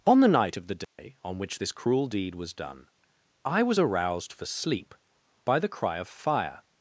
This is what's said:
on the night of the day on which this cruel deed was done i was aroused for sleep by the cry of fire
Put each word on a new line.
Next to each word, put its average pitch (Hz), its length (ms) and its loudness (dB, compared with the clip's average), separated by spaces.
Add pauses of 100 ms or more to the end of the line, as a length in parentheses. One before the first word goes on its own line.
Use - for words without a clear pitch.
on 247 120 8
the 269 80 8
night 117 300 4
of 87 80 -12
the 95 80 -6
day 98 400 -12 (120)
on 92 120 -6
which 95 220 -8
this 98 140 -6
cruel 131 340 0
deed 95 300 -4
was 87 180 -10
done 69 320 -12 (580)
i 185 200 0
was 233 160 2
aroused 90 520 0
for - 140 -14
sleep - 480 -6 (520)
by 135 140 2
the 202 100 -2
cry 85 280 -4
of 90 100 -6
fire 101 540 -4 (200)